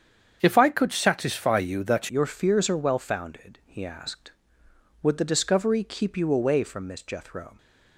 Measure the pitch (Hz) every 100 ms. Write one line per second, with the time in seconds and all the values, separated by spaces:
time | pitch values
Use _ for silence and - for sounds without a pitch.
0 | _ _ _ _ 175 - 285 - 240 -
1 | - 165 135 - 123 110 90 98 98 117
2 | - 127 147 - 180 208 185 170 143 131
3 | - 101 85 80 - - _ - 92 82
4 | - - - _ _ _ - _ _ _
5 | 151 151 160 156 - 190 220 226 196 -
6 | 202 180 165 135 123 147 113 101 92 90
7 | - 90 - 90 82 - _ _ _